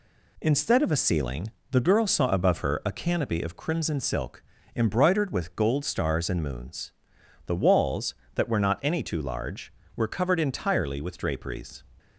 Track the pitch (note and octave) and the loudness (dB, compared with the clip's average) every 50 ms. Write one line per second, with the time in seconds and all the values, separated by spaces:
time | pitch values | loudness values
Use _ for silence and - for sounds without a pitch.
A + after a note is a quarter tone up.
0 | _ _ _ _ _ _ _ - - D#3 D3 - - - A#3 C4 D4+ G3+ D#3 - | _ _ _ _ _ _ _ -2 0 2 2 2 4 4 4 4 4 2 0 0
1 | - - F#2+ D2+ C2+ A#1+ C2 C#2+ F#2+ A2+ - _ _ _ B2 B2+ B2 E3 G3 A3 | 2 2 2 2 0 0 -2 -4 -6 -6 -10 _ _ _ 2 2 4 4 4 4
2 | A3+ G3 - - C#3 B2 - F#2 F#2 F#2 F2 - - C#2+ C#2+ - - G2+ - - | 2 0 0 0 2 2 2 4 4 2 2 2 0 -2 -2 0 -2 -6 -6 -2
3 | - E3 F3 E3+ D3 - - E2 - F2 - - - - D#3+ E3 D#3 D#3+ D3+ C#3 | -4 -2 -2 -2 -2 -2 -2 -4 -4 -6 -8 -8 -6 -4 -2 -2 -2 -2 -2 -2
4 | - - - D#2 B1+ A#1+ - - - - - _ _ - - - A#2 G#2 G2 A2+ | -2 -2 -2 -2 -2 -4 -10 -20 -20 -20 -20 _ _ -10 -2 0 0 2 4 6
5 | C#3 E3+ F#3+ G#3 G#3 F#3+ F3 F#2 E2 - - - G#2+ A2+ B2+ C#3+ C#3 - - - | 6 6 6 2 0 0 0 -2 -2 -2 0 2 2 2 2 0 -2 -4 -4 0
6 | E2 D#2+ D#2+ E2 E2 - F2+ F2 D#2 C#2+ C2 A#1 A#1+ C#2+ - - - - _ _ | 0 2 2 0 0 0 -2 0 0 -2 -4 -6 -10 -12 -12 -14 -14 -14 _ _
7 | _ _ _ _ - - - - - - F2+ F2+ A2 F3 G3 D3+ E2+ C2+ C#2 F#2+ | _ _ _ _ -20 -20 -20 -20 -4 -4 -2 2 4 4 4 4 2 0 -2 -4
8 | A#2+ - - _ _ _ - - A2+ - A2+ G#2 G2+ G2 G2+ - - D3 F3 D#3+ | -6 -8 -10 _ _ _ -2 -2 0 0 0 2 2 0 0 0 -2 -2 -2 -2
9 | - - - D#2+ C#2+ C2+ A#1+ A#1 A#1 C#2 F#2 - - - - - - - - - | -4 -4 -4 -4 -4 -4 -4 -4 -6 -6 -8 -10 -14 -18 -20 -20 -20 -16 -4 -4
10 | A2+ G#2+ - - F#3 F3 F#3 E3 D#3 C#3 - - - G3 F#3+ A#2+ D#2+ C#2 C#2 C#2 | -4 -4 -2 -4 0 0 0 0 0 -2 -2 -4 -2 0 0 0 0 0 -4 -4
11 | D2+ F2+ - - - D#2+ C#2 B1+ - C#2 A#1+ A1+ A1+ - - - - - - - | -4 -6 -6 -4 -2 -2 -2 -2 -4 -8 -8 -8 -10 -12 -16 -20 -20 -20 -20 -20
12 | _ _ _ | _ _ _